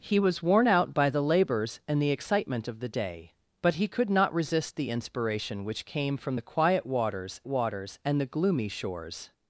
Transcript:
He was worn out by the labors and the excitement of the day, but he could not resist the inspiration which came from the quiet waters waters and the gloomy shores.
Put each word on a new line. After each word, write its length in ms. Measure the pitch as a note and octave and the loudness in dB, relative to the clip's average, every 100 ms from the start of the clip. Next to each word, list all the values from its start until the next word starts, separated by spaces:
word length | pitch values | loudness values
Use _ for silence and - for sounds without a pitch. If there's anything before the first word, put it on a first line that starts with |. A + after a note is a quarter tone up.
He 160 | - G3+ | 2 4
was 220 | F#3+ F3 | 4 2
worn 260 | E3 G3+ A#3+ | 4 4 6
out 280 | F3+ B2+ | 4 4
by 160 | C#3+ C#3+ | 2 2
the 100 | C#3+ | 2
labors 580 | D3 F3 F#3+ A2+ A2+ - - | 4 4 4 2 -2 -6 -2
and 140 | D3 | 0
the 80 | D3 | 2
excitement 580 | C#3 - G#3 - A#2+ A2 | 0 0 -2 0 -4 -4
of 120 | A2 | -8
the 100 | A#2+ | -6
day, 440 | B2 G2 E2+ D#2+ _ _ _ | -4 -4 -6 -16 _ _ _
but 140 | F3 | 0
he 120 | E3 G3+ | 0 -2
could 220 | - A3+ | 0 2
not 240 | F#3+ F#3+ | 2 2
resist 420 | E3 D#3 D#3+ - | 0 0 -2 -2
the 140 | - B2+ | -4 -2
inspiration 760 | A#2+ - B2+ A2+ G#2+ - G2+ | -4 -4 -4 -2 -2 -4 -6
which 220 | G2+ A2+ | -6 -8
came 320 | - D3+ C#3+ C#3 | -6 -4 -4 -4
from 200 | - | -4
the 60 | B2+ | -6
quiet 460 | - - D#3+ F#3 B2+ | -4 0 2 2 0
waters 540 | B2+ A2 G2 F#2+ - - | -2 0 -2 -8 -12 -4
waters 520 | C3+ A2+ G2+ G2 - C#3+ | -2 -2 -4 -10 -6 -2
and 160 | C#3+ | 0
the 40 | C3+ | 0
gloomy 440 | D3+ F#3+ D#3 G#2 | 0 0 0 -2
shores. 600 | - G#2 F2 E2 - - _ | -4 -6 -6 -10 -12 -16 _